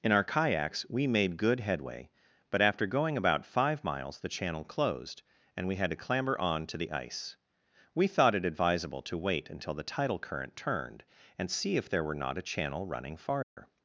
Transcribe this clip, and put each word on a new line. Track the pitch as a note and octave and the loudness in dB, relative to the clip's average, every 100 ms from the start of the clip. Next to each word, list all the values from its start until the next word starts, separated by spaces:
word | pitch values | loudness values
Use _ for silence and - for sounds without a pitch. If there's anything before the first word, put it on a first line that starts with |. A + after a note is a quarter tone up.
In | A#2 | 8
our | G#2 | 6
kayaks | G2 D3+ D#3+ E2 D2+ - - | 6 2 2 2 0 -4 -4
we | A#2+ C#3 | 0 4
made | A2 F#2+ E2 | 4 4 4
good | G#2+ B2 | 2 2
headway, | G#2 E2+ C2 A#1+ B1+ _ _ _ _ | 0 -2 -2 -10 -14 _ _ _ _
but | - | 4
after | G#2 G2+ G2+ | 4 4 0
going | C3 D#3+ C#3 | 0 0 2
about | F#2 D2+ | 2 2
five | - B2 C#3 D3+ | 0 0 2 0
miles | E2+ C#2 C2+ - | -2 -4 -6 -8
the | - | -8
channel | - F#2 D#2 | -4 -4 -4
closed, | D#2 - C#3 C2 - - _ _ _ - | -6 0 0 0 -8 -14 _ _ _ -6
and | F#2 | -2
we | G2 | 0
had | F#2 | 0
to | D#2 | -2
clamber | - B2+ C3 C3 | -2 -2 0 0
on | F2+ D#2+ D#2+ | 0 0 -2
to | E2 | -6
the | E2 | -4
ice. | D2+ A#1+ - - - _ _ _ _ _ | -4 -6 -10 -12 -16 _ _ _ _ _
We | D#3+ F#3+ | 0 2
thought | - B2+ | 6 4
it | G2+ | 6
advisable | F2 D#2 F2 F2 E2+ C2+ | 0 2 2 2 -2 -8
to | - E2+ | -6 -2
wait | F#2+ D#2+ - | 0 -2 -4
until | - - | -8 -6
the | D2+ | -6
tidal | - - C#3 F#2 | -6 -4 -2 -2
current | - C#2 C2+ | -4 -8 -8
turned, | - - G2 B1 A2 - - - - | -8 -4 -4 -6 -14 -20 -20 -18 -6
and | F#2+ | -4
see | - - E3+ | -2 0 0
if | - | 2
there | F2+ | 0
were | D#2 | 0
not | D2+ C2 D#2 | 0 -2 -4
a | |
channel | - - D2 D2 F#2+ | -4 -2 -2 -2 -4
running | B1 B1+ D#2+ | -6 -8 -8
farther. | - C#3 - - - _ | -4 -4 -4 -12 -20 _